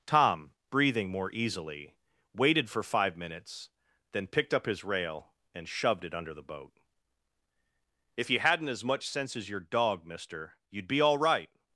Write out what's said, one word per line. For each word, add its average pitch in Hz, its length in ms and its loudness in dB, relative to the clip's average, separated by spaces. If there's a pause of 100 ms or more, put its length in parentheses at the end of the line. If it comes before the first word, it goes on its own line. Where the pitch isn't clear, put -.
Tom, 98 460 4 (180)
breathing 127 400 2
more 95 220 -2
easily, 82 640 -6 (360)
waited 139 360 4
for 110 140 -2
five 98 340 0
minutes, 82 520 -12 (420)
then 98 160 -4
picked 147 260 0
up 135 120 0
his 104 180 -4
rail 87 500 -4 (200)
and 85 140 -10
shoved 110 360 0
it 82 100 -8
under 82 200 -8
the 76 80 -14
boat. 71 320 -14 (1400)
"If - 120 -2
you 120 100 4
hadn't 160 300 4
as 110 140 -4
much 131 240 -2
sense 139 280 -6
as 101 140 -6
your 104 100 -6
dog, 98 460 0
mister, 82 520 -12 (120)
you'd 98 180 -10
be 139 140 2
all 147 160 6
right." 151 320 2 (260)